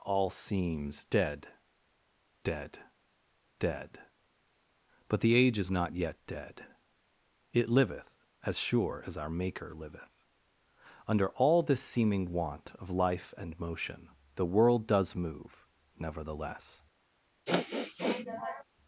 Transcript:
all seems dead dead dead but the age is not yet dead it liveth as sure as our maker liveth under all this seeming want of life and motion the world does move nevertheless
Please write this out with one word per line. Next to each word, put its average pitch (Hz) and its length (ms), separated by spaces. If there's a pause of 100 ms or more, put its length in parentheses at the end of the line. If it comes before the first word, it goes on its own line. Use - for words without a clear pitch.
all 98 300
seems 80 720
dead 76 440 (920)
dead 73 360 (800)
dead 76 400 (1080)
but 104 140
the 113 140
age 123 240
is 92 100
not 90 240
yet 85 320
dead - 400 (880)
it 117 160
liveth 117 480 (260)
as 98 160
sure - 480
as 85 120
our 78 120
maker 82 460
liveth - 480 (840)
under 101 240
all 160 320
this 143 180
seeming 101 500
want 80 440
of 90 140
life 90 480
and 82 220
motion - 520 (240)
the 95 100
world 113 420
does 98 280
move - 520 (300)
nevertheless 78 840 (2000)